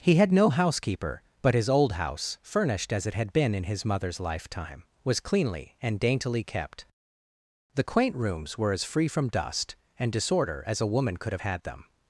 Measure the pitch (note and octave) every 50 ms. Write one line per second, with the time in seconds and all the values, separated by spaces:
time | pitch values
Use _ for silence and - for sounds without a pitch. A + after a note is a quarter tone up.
0 | - F3+ E3+ E3 G#3 F#3+ F#3 F#3+ G#3 G#3 B2 D#3 F3+ E3+ C#3+ - - A#2 F#2+ -
1 | - D2+ B1+ - _ _ _ _ - B2 A#2 A#2+ G#2+ A2 C3 C#3+ D3 A#2+ E2 E2+
2 | E2+ C#2+ C#2 D#2 - - - _ _ - - G#3 G#3+ C#3+ G#2 F2+ - - A2+ G2+
3 | - G#2+ - G#2 A#2 G2 - D#3 D3 A#2+ G#2 G2 F2 F#2 G#2+ F#2+ - A2+ G2 F#2+
4 | - F2+ E2+ - F#2 E2 D#2+ D#2+ - - - F#2 D#2+ D2 D2 - - _ _ _
5 | _ C3 A#2+ - _ - G3 G3+ E3 A#2 F2 D2+ B1 - _ _ - A#2 G#2+ G2
6 | A#2+ A#2 C3+ B2+ - B2+ A#2+ A#2 G#2+ - - G2 D2+ - - - - _ _ _
7 | _ _ _ _ _ _ _ _ _ _ _ _ _ _ _ C#3 B2+ - - A3+
8 | B3+ C4 G3 B2+ A#2 G#2 F2+ D#2+ D#2 D2 - - A2 G#2 G2 F2+ - - - D3+
9 | E3 D3+ - D#3+ C#3 A#2+ - G2 D2 A#1+ - - - - - _ _ _ _ -
10 | C3 A#2 G#2+ A2 - - F#3 F3+ C#3 E2+ D2+ C2+ - - A2 - A2+ G#2 G#2 C3
11 | C#3 A2+ F2+ F2 - A2 G2 F2+ - G#2 F#2 F2 _ - - C#2 - _ _ _
12 | _